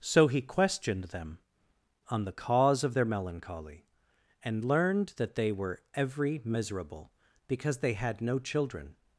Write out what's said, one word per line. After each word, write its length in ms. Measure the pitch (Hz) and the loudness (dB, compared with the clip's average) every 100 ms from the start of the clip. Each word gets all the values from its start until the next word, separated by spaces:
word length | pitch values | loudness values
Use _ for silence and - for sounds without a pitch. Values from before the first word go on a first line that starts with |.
So 240 | - 165 151 | 6 6 8
he 140 | 135 | 4
questioned 640 | - - 190 - - 92 | 0 2 2 2 -2 -4
them 320 | 90 90 80 82 _ _ _ _ _ _ - | -4 -8 -10 -14 _ _ _ _ _ _ -6
on 160 | 113 | -4
the 60 | 98 | -2
cause 520 | - - 123 139 135 | -6 2 6 6 4
of 120 | 143 | 2
their 120 | 123 117 | 2 2
melancholy, 800 | 104 92 85 - 82 78 76 _ _ _ _ _ _ | 0 -4 -8 -10 -10 -12 -16 _ _ _ _ _ _
and 240 | 120 110 | -4 -2
learned 520 | 120 147 180 196 196 - | 2 2 2 0 -2 -2
that 180 | 117 | -4
they 160 | - 110 | 0 0
were 280 | 98 95 87 _ | 0 -4 -6 _
every 460 | - 135 139 143 156 | -4 -2 0 -2 -2
miserable 680 | 117 113 104 98 78 80 - _ _ _ - | -2 -2 -2 -6 -8 -12 -16 _ _ _ -6
because 320 | 127 147 127 | -2 -2 0
they 140 | 135 | -2
had 280 | 101 120 110 | -2 -4 -2
no 180 | 117 131 | -2 -2
children. 560 | 131 151 139 82 71 - _ | -2 -2 -2 -6 -14 -18 _